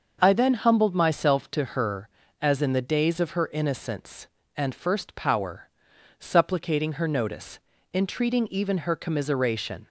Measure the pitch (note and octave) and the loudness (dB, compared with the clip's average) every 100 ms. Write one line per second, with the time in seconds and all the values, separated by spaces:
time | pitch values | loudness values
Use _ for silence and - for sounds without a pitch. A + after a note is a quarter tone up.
0 | _ _ F#3+ G3 C4 A#3+ A#3 A3+ G#3+ F3+ | _ _ 4 4 2 4 4 4 2 4
1 | E3 D3 D3+ C#3 - - C3+ C#3 A2 G2 | 2 2 2 2 0 -4 -2 -2 -2 -2
2 | G#2+ _ _ _ D3+ C#3 C#3 C3 B2+ D3+ | -10 _ _ _ 0 2 2 0 0 0
3 | D#3+ E3 E3+ F3 D#3+ D#3 D3+ C3 - G2+ | 0 0 -2 -2 -4 -2 -2 -2 -6 -8
4 | - - - _ _ - C#3 - F3 G3+ | -10 -20 -20 _ _ -4 -4 -4 -4 -4
5 | - - D3 A2+ F#2+ E2+ - _ _ _ | -6 -6 0 0 -2 -8 -18 _ _ _
6 | - _ - F3 - F3+ - D3+ D#3 C#3+ | -20 _ 2 2 4 -4 -2 -2 -2 -2
7 | E3 C#3+ A2 D2+ - - _ _ _ F#3 | -2 0 -2 -6 -14 -20 _ _ _ -2
8 | F#3+ - A#3+ B3 A#3 F#3+ G3 F#3+ D#3+ E3 | -2 -2 0 0 0 -2 -2 -2 -2 -4
9 | - D3+ C#3 C3+ B2+ A2+ - F#2 - | -2 -2 0 0 0 0 -6 -10 -12